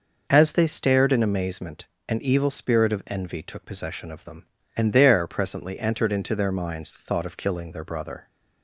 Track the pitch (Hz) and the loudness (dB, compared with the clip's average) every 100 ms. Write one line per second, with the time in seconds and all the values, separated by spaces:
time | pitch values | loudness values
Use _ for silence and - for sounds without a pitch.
0 | _ _ _ 143 156 - 165 - 135 131 | _ _ _ 6 6 4 2 2 2 4
1 | 135 127 107 98 92 90 87 76 - _ | 4 2 2 0 -2 -4 -8 -12 -18 _
2 | - 113 135 135 139 - - 117 110 104 | -6 -4 0 0 0 -2 0 2 2 0
3 | - 98 90 85 - - - 101 80 - | -4 -6 -4 -8 -8 -14 -4 -4 -4 -8
4 | 82 78 - 80 _ _ _ - 110 120 | -12 -12 -14 -16 _ _ _ 0 4 6
5 | 139 98 87 - 95 92 82 92 110 113 | 6 6 2 -2 -2 -2 -8 -4 -4 0
6 | 110 101 92 104 98 95 85 82 80 - | 0 0 -2 -2 0 -2 -4 -6 -8 -12
7 | - 92 85 - 98 87 85 82 78 82 | -4 -4 -4 -4 -4 -4 -8 -10 -8 -8
8 | 71 65 _ _ _ _ | -8 -12 _ _ _ _